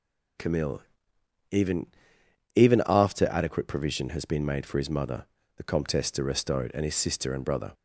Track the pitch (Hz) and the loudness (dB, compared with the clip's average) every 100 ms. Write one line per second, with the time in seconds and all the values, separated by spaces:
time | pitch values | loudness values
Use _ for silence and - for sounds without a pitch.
0 | _ _ _ - 85 82 76 55 _ _ | _ _ _ -8 -2 0 -2 -6 _ _
1 | _ _ _ _ _ 101 92 87 - _ | _ _ _ _ _ 0 0 -2 -4 _
2 | _ _ _ _ _ - 120 117 - 98 | _ _ _ _ _ 6 8 8 6 4
3 | 101 - 78 78 82 - - 71 73 - | 4 2 0 0 -2 -4 -4 -4 -4 -4
4 | 65 80 71 76 73 69 - 71 71 73 | -6 -6 -4 -2 0 -4 -2 -4 -2 -4
5 | 65 60 - _ _ _ - 80 71 73 | -4 -6 -10 _ _ _ -2 -2 0 -2
6 | - - 67 67 - 67 60 67 78 - | -2 -4 -4 -4 -2 -4 -4 -4 -4 -2
7 | 87 - - 65 65 69 52 - | -4 -4 -4 -4 -4 -4 -6 -12